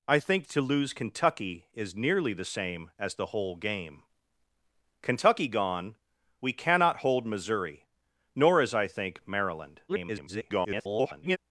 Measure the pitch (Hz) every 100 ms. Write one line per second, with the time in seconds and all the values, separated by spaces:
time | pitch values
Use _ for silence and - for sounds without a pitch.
0 | - 147 - 190 - 147 135 143 139 -
1 | 113 - 170 - 98 85 _ 117 101 98
2 | 131 190 139 92 92 - 92 87 82 -
3 | 101 - 92 107 95 87 104 101 82 73
4 | _ _ _ _ _ _ _ _ _ _
5 | - 123 208 233 143 107 95 90 95 110
6 | _ _ _ _ 131 120 - 175 175 -
7 | 135 127 113 104 92 110 85 71 _ _
8 | _ _ _ 131 151 175 123 117 101 -
9 | 95 - - 101 98 80 73 80 - 190
10 | 143 107 69 101 - 104 104 101 101 107
11 | 131 143 160 180 _